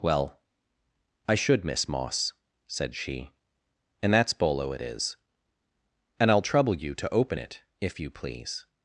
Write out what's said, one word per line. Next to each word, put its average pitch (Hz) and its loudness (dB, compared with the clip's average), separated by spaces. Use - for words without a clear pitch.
Well, 73 0
I 110 4
should, 107 2
Miss 67 -2
Moss," 65 -4
said 64 -6
she,' 65 -8
and 101 4
that's 117 4
bolo 69 0
it 64 -6
is. 58 -6
And 113 6
I'll 104 6
trouble 131 2
you 73 -8
to - -6
open 107 2
it, - -12
if 92 -4
you 76 -8
please. - -10